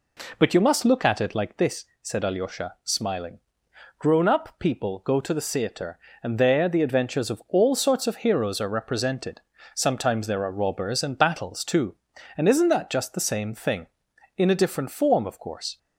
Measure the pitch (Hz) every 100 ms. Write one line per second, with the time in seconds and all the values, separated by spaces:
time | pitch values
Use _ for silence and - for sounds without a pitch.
0 | _ - - - 156 175 233 285 233 254
1 | 131 107 104 110 101 - 160 - - _
2 | - 110 95 92 92 - 87 - - -
3 | 98 92 85 98 _ _ _ - - _
4 | 151 160 180 302 - _ 170 120 104 95
5 | - 135 - 156 - 143 107 - 87 -
6 | - - 120 113 127 139 180 170 143 127
7 | 123 143 113 110 _ 180 240 262 - 262
8 | - - 233 165 104 95 101 110 - 117
9 | 127 131 - - _ _ - - 143 127
10 | 131 113 107 98 98 95 101 95 95 123
11 | 147 127 160 165 90 - - 175 107 -
12 | _ - - - 156 277 349 240 - 131
13 | - - - 107 107 113 - 98 82 _
14 | _ _ _ - 185 185 185 - 135 -
15 | 294 202 95 - - 80 - - _